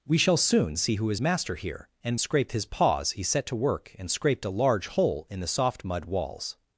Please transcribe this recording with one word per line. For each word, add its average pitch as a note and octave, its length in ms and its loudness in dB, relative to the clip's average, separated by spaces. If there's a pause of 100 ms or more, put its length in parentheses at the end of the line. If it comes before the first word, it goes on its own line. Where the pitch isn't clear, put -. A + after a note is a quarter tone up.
"We D#3+ 100 4
shall F3+ 200 6
soon F#2+ 400 4
see A2+ 180 0
who A2 160 0
is G2+ 100 0
master C#3+ 360 -2
here," - 340 -8 (120)
and A#2+ 180 -2
scraped - 320 0
his G#2+ 140 -2
paws D#2 460 2
he G2 120 -8
set C#3 220 -2
to - 100 -6
work A#2 420 -2
and F#2 140 -8
scraped - 320 0
a G#2 60 -4
large G#2+ 380 2
hole F2+ 420 0
in G2 100 -8
the F2+ 80 -4
soft - 380 -2
mud F2 180 -2
walls. E2 540 -6 (200)